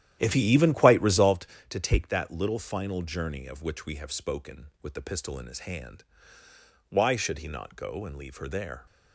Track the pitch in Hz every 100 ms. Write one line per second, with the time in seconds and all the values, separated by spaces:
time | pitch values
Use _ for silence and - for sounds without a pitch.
0 | _ _ 107 139 107 135 165 139 135 110
1 | 104 95 98 95 - - _ 98 - 92
2 | - 95 - 85 101 113 - 98 98 92
3 | 82 78 80 71 65 71 78 76 - 73
4 | 71 - - 71 - - 71 _ 76 76
5 | - 92 - 67 60 - - 85 62 -
6 | _ _ _ - - - _ _ _ 98
7 | 117 123 - 78 71 69 50 - 50 78
8 | 101 71 69 - - 101 92 62 - _
9 | _